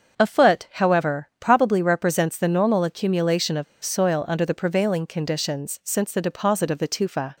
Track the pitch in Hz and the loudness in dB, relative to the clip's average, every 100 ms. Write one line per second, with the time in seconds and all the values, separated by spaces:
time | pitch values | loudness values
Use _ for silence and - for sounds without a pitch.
0 | _ - 220 - 247 170 - - 190 175 | _ -2 0 6 6 4 -4 -2 2 2
1 | 160 143 - _ - 247 240 196 175 170 | 0 -6 -10 _ 2 4 4 2 2 2
2 | 180 165 165 - 175 175 214 208 175 - | 0 0 -2 0 0 2 2 0 -2 -2
3 | 196 180 170 175 - 156 147 _ - - | -2 0 0 0 -2 -4 -6 _ -6 0
4 | 185 156 - 165 170 170 180 185 208 170 | 0 0 -2 -2 -2 -2 -2 0 0 -2
5 | 160 170 151 156 - 143 147 - - - | -4 -6 -4 -4 -4 -6 -8 -12 -6 -4
6 | 202 196 175 - 202 208 156 151 156 - | -2 -4 -6 -2 -2 0 -2 -2 -4 -4
7 | 196 - 135 139 | -4 -4 -8 -10